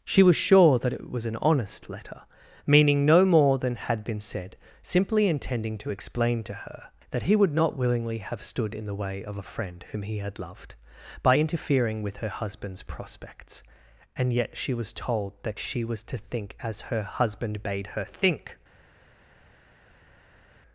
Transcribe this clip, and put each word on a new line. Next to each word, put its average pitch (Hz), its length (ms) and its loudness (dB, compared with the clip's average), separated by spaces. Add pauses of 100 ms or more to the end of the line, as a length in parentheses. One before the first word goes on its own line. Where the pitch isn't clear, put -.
She - 200 4
was 180 120 8
sure 170 440 6
that 123 140 0
it - 160 -10
was 117 160 -4
an 113 120 -2
honest - 520 0
letter, - 340 -12 (420)
meaning 143 400 6
no 165 180 8
more 151 360 6
than 123 160 -2
had 113 280 -4
been 107 160 -4
said, 95 380 -4 (240)
simply 202 460 2
intending 113 520 -2
to 139 120 -6
explain 117 520 0
to 104 100 -8
her - 360 -14 (220)
that 120 120 -2
he 185 120 4
would 196 180 4
not 156 240 2
willingly 117 420 0
have 104 220 -8
stood 107 320 -2
in 110 120 -8
the 101 100 -4
way 98 280 -6
of 101 140 -8
a 98 60 -8
friend 90 480 -8
whom 104 120 -6
he 104 140 -4
had 101 220 -6
loved, 90 360 -12 (460)
by 131 180 6
interfering 131 680 0
with 104 160 -6
her 110 100 -4
husband's 98 540 -8
prospects. - 800 -14 (540)
And 127 160 0
yet 117 240 -2
she - 180 -2
was 117 180 -4
told 104 520 -4
that 107 140 -4
she - 260 -4
was 113 200 -4
to - 120 -8
think 107 440 -8
as 113 220 -6
her 110 200 -4
husband 107 600 -4
bade 101 260 -6
her 101 160 -6
think! - 540 -4 (2250)